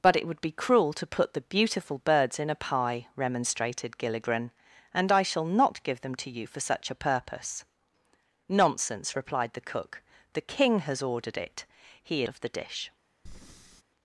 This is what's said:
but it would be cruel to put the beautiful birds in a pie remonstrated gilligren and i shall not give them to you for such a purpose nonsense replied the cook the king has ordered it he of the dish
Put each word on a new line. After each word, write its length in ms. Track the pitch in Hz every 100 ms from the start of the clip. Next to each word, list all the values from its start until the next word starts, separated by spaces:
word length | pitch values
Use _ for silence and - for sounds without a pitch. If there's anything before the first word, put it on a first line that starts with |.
but 140 | 185
it 100 | 170
would 160 | 165 160
be 100 | 160
cruel 420 | - - 247 156
to 120 | 156
put 280 | 165 - -
the 80 | 147
beautiful 580 | - 190 220 190 - 139
birds 400 | - 151 131 -
in 100 | 151
a 60 |
pie 520 | 147 - 131 123 120 120
remonstrated 840 | - 127 123 120 - 117 123 120 -
gilligren 520 | 120 113 117 117 120 _ _ - _
and 180 | 185 190
i 100 | 196
shall 240 | 190 175
not 380 | 160 202 269 -
give 180 | - 123
them 140 | 131
to 140 | 127 139
you 160 | 120 110
for 120 | 147
such 300 | - 135 -
a 60 |
purpose 720 | 127 147 127 - - - - - _ _ _ _ _ _ _ -
nonsense 680 | 98 131 - - 107 -
replied 380 | 135 - 135 117
the 80 | -
cook 400 | - 117 - - _ - _
the 80 | -
king 380 | - - 262 214
has 240 | 147 135
ordered 340 | 135 120 113 -
it 280 | 87 - - _ - -
he 220 | - 156 117
of 120 | -
the 60 | 120
dish 400 | - - - - _ _ _ - - - - - - _ _